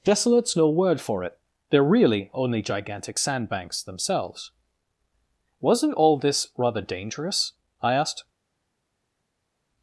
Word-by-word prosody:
"Desolate's 230 +2 +3
no 160 -1 +5
word 165 0 +2
for 95 -8 -4
it; - - -9 0.3
they're 140 -1 +5
really 115 - +3
only 120 -5 -2
gigantic 100 0 -6
sandbanks 105 -10 -3
themselves." 95 -9 -5 1.1
"Wasn't 290 +6 +2
all 155 -8 +5
this 140 +1 0
rather 120 -3 -1
dangerous?" 110 - -3 0.3
I - - +1
asked. - - -1
140 Hz, 110 wpm, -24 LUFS, -, 1.1 s, no